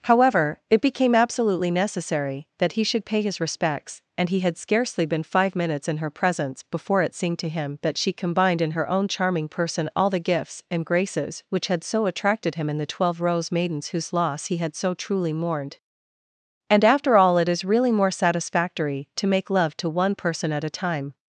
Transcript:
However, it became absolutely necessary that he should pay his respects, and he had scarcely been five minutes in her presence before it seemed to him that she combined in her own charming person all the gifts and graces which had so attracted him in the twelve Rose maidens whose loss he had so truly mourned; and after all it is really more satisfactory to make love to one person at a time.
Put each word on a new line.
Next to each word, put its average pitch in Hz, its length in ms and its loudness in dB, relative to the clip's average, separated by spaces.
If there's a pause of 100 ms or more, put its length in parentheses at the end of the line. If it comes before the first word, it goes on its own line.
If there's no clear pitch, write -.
However, 233 540 4 (120)
it 220 100 6
became 262 320 2
absolutely 220 560 2
necessary 160 800 -2 (100)
that 175 140 0
he 220 120 0
should 214 220 -2
pay 214 160 0
his 208 180 -4
respects, - 600 -4 (160)
and 180 120 0
he 190 100 0
had 180 180 -2
scarcely 214 480 0
been 160 160 -2
five 190 340 0
minutes 165 320 -2
in 156 100 -2
her 156 120 -4
presence 156 540 -4
before 185 400 -2
it 151 100 -2
seemed 170 260 -4
to 165 100 -6
him 147 340 -6
that 156 160 -2
she - 120 0
combined 175 500 0
in 160 100 0
her 160 180 -2
own 196 180 0
charming 180 400 -2
person 165 480 -4
all 190 140 2
the 185 100 0
gifts 170 520 -4
and 170 160 -2
graces 175 640 -2
which - 180 -2
had 175 160 -2
so 220 240 0
attracted 190 480 -2
him 156 120 -2
in 147 120 -2
the 151 80 -4
twelve 175 340 -2
Rose 170 300 0
maidens 170 380 -2
whose 165 220 -4
loss 160 360 -2
he 180 100 -2
had 165 180 -4
so 185 200 -2
truly 180 380 -2
mourned; 156 440 -4 (920)
and 208 160 6
after 254 320 6
all 180 200 8
it 170 120 2
is 175 160 -2
really 233 260 2
more 196 200 2
satisfactory 170 1080 -2
to 202 100 -2
make 190 240 0
love 175 240 2
to 170 140 -4
one 180 260 0
person 165 380 -4
at 147 100 -2
a 156 60 -4
time. 147 440 -4 (200)